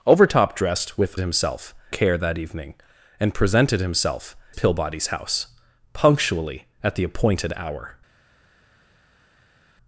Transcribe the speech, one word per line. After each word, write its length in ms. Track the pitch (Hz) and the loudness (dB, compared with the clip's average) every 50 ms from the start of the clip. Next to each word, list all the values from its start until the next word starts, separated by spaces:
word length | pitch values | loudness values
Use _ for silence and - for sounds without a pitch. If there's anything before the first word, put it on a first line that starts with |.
| _ | _
Overtop 500 | 120 151 180 202 - - 131 104 - - | 6 8 8 6 6 6 2 2 2 0
dressed 420 | - 98 87 87 - - - - | -2 -2 -2 -2 -4 -6 -8 -2
with 180 | - 101 - - - | -2 -2 0 0 -4
himself 560 | 92 87 82 - - 76 62 - - - - - - - | -4 -2 -2 -2 -2 -2 -4 -6 -14 -20 -20 -20 -14 -12
care 280 | - - 107 95 87 | -2 0 2 2 2
that 220 | 82 87 82 82 82 | 0 -2 -4 -4 -4
evening, 360 | 80 80 - 85 71 - - _ _ _ _ _ _ _ _ _ | -8 -8 -10 -12 -12 -12 -18 _ _ _ _ _ _ _ _ _
and 160 | 104 107 - | -2 -2 2
presented 460 | - 110 95 98 113 139 139 117 92 | 2 0 4 4 4 4 4 0 -2
himself 560 | 95 90 85 - - 82 65 - - - - - - _ | -2 -2 -4 -2 -4 -4 -6 -6 -12 -18 -20 -20 -20 _
Pillbody's 580 | - - - 98 82 76 78 78 78 78 - - | -8 0 0 0 2 0 -4 -6 -6 -8 -8 -8
house, 400 | - - - - - - - - _ _ _ _ _ _ _ _ | -8 -8 -6 -8 -8 -8 -8 -12 _ _ _ _ _ _ _ _
punctually 720 | _ - - 151 147 139 - - 98 82 80 78 65 65 _ _ _ _ | _ 2 4 4 4 4 0 -2 -2 -4 -4 -6 -10 -12 _ _ _ _
at 140 | - 104 - | -4 -4 -2
the 80 | - 90 | -2 -4
appointed 480 | 82 - - - 110 98 85 - 82 - | -4 -2 0 2 2 2 0 -2 -6 -8
hour. 420 | - 85 78 73 65 - - - _ _ _ _ _ _ _ _ _ _ _ _ _ _ _ _ _ _ _ _ _ _ _ _ _ _ _ _ _ _ _ _ _ _ _ _ _ _ | -8 -8 -10 -10 -10 -12 -16 -20 _ _ _ _ _ _ _ _ _ _ _ _ _ _ _ _ _ _ _ _ _ _ _ _ _ _ _ _ _ _ _ _ _ _ _ _ _ _